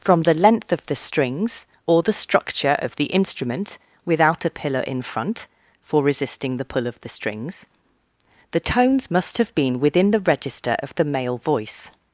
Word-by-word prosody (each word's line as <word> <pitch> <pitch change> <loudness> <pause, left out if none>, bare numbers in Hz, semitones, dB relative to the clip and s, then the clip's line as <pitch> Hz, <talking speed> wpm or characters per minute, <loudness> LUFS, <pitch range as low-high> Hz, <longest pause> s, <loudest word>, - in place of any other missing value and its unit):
From 175 -4 +4
the 165 0 +6
length 210 +4 +4
of 175 - -1
the 145 - -3
strings 150 - -2 0.2
or 165 0 +5
the 215 +5 +1
structure 145 -6 +1
of - - -6
the 145 - 0
instrument 190 -2 -1 0.3
without 165 0 +3
a - - +2
"pillar" 140 -5 -3
in 130 -1 -4
front 215 - -5 0.4
for 150 -1 +2
resisting 140 -2 0
the 135 - -5
pull 130 -1 -3
of 120 - -8
the - - -12
strings, 110 - -6 0.9
the - - 0
tones 255 -1 +3
must 180 +1 0
have 230 -1 0
been 130 -5 +1
within 180 - +4
the 220 -2 +3
register 140 -8 0
of 140 - -11
the 170 - +3
male 130 -4 -2
voice. 120 -3 -2
150 Hz, 180 wpm, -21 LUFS, 130-185 Hz, 0.9 s, the